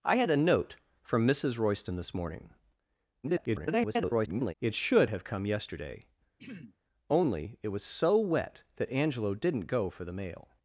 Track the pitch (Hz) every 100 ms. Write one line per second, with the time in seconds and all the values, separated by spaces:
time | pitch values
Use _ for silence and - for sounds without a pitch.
0 | - 233 240 143 165 120 - - _ _
1 | - 120 117 139 143 117 110 101 - 90
2 | 87 90 87 95 - - _ _ _ _
3 | _ _ 135 175 - 98 78 220 214 233
4 | - 117 110 101 117 - 117 - - 240
5 | 113 101 - 101 101 104 - 78 73 -
6 | - _ _ _ - 196 120 _ _ _
7 | _ 156 170 85 85 120 107 101 - -
8 | 165 208 208 156 90 - _ - 117 131
9 | 151 123 104 98 175 139 85 127 95 -
10 | 87 92 95 90 - _